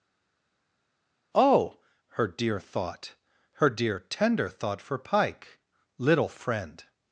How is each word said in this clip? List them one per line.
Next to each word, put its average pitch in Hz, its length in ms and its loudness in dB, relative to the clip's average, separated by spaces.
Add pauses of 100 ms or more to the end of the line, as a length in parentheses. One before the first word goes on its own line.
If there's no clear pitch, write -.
(1300)
Oh! 214 440 4 (300)
her 120 180 -2
dear 104 340 -4
thought! - 540 -8 (380)
her 143 180 2
dear, 107 280 -4
tender 196 520 -2
thought 101 320 -6
for 131 160 -8
Pike! - 600 -4 (380)
little 131 320 2
friend! 90 560 -8 (260)